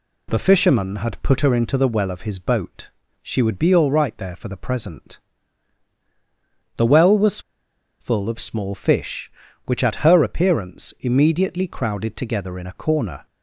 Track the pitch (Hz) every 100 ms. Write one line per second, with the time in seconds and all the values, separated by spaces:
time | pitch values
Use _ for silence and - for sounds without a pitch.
0 | _ _ - 110 - 190 - 120 95 101
1 | 117 - - 135 143 120 117 131 131 110
2 | 95 90 110 92 - 117 87 - - _
3 | _ _ - - 110 98 175 180 147 151
4 | 135 - 95 87 104 95 - 127 98 78
5 | _ - _ _ _ _ _ _ _ _
6 | _ _ _ _ _ _ _ - 117 147
7 | 180 208 208 - - _ _ _ _ _
8 | - 110 101 113 - 110 98 98 - 117
9 | - - - _ - _ - 123 120 -
10 | 156 175 120 - 190 135 90 - - -
11 | 131 127 151 160 185 175 185 - 113 104
12 | 110 - 117 110 92 90 90 - - 156
13 | 104 69 _ _